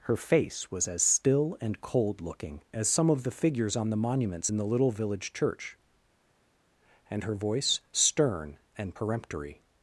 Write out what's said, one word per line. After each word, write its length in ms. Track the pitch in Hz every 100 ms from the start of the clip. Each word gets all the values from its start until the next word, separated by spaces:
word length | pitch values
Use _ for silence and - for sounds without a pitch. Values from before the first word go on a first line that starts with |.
Her 120 | - 113
face 540 | - 160 101 - -
was 160 | 92 90
as 160 | 87
still 540 | - - 139 139 151 -
and 180 | 113 101
cold 420 | - 127 104 101
looking 420 | 85 - 80 73 _
as 140 | 113 107
some 240 | - 160
of 100 | 143
the 80 | 127
figures 460 | - 165 127 110
on 160 | 117 110
the 120 | 107
monuments 480 | 117 131 110 85 -
in 80 | 107
the 100 | 104
little 260 | 120 131
village 420 | 104 107 98 -
church, 420 | - 135 - - - _ _ _ _ _ _ _ _ _ _ _ _ _
and 140 | 104
her 100 | 98
voice 460 | 101 104 120 - - _
stern 680 | - - - 147 90 76 71 _ -
and 160 | 98
peremptory. 720 | - 107 113 - 80 71 - _ _